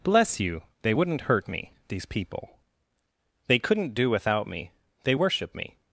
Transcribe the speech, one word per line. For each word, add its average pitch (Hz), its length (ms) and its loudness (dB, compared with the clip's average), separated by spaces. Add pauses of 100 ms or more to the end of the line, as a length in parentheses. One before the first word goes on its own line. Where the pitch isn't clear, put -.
"Bless 214 360 4
you, 85 240 -4 (180)
they 110 120 2
wouldn't 156 320 0
hurt 107 260 2
me, - 240 -10 (160)
these 92 180 -8
people. - 520 -8 (880)
They 123 100 6
couldn't 185 360 0
do 123 160 2
without 107 360 0
me. - 240 -10 (340)
They 131 100 2
worship 143 440 -2
me. - 220 -12 (180)